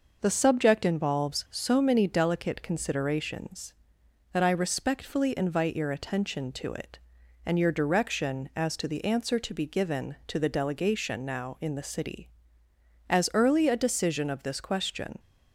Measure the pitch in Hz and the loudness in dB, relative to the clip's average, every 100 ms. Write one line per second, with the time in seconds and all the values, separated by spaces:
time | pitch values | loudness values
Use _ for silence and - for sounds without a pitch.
0 | _ _ 208 - 269 247 220 220 180 165 | _ _ -2 4 4 6 4 4 2 2
1 | 151 143 147 - - - - 254 269 240 | 0 0 0 -4 -8 -8 0 4 6 4
2 | 196 175 165 175 185 - - 160 - 143 | 4 4 2 0 -4 -6 -4 -4 -2 -2
3 | 139 151 - - - - - _ _ _ | 0 -2 -4 -10 -12 -14 -16 _ _ _
4 | _ _ _ 185 180 180 180 - - 269 | _ _ _ 2 4 4 0 0 -2 -2
5 | - 277 277 - 185 165 165 - 151 143 | -4 0 0 0 0 2 0 0 -2 -4
6 | - 196 202 147 131 127 - - - - | -2 -2 -2 -4 -6 -6 -8 -8 -12 -16
7 | - - - - - 175 170 160 147 185 | -20 -20 -20 -12 -2 2 2 2 2 2
8 | 233 - 143 131 139 - 160 - 151 151 | 0 -2 -2 -4 -6 -4 -4 -2 -6 -4
9 | 202 233 - 240 - 160 151 190 185 139 | 0 -2 0 -4 -2 -6 -2 -2 0 -2
10 | - 147 - 160 147 143 139 139 185 214 | -4 -12 -6 -2 0 0 -2 0 0 0
11 | - 113 135 127 127 - 160 143 - - | -2 -4 -4 -6 -6 -6 -4 -4 -6 -6
12 | 156 - - - _ _ _ _ _ _ | -6 -8 -16 -20 _ _ _ _ _ _
13 | - 185 175 208 247 311 311 233 247 - | 0 2 2 4 4 6 4 2 0 2
14 | 175 147 147 139 139 139 - 190 - - | 0 0 -2 -2 -4 -6 -4 -4 -4 -6
15 | - - _ _ _ | -10 -12 _ _ _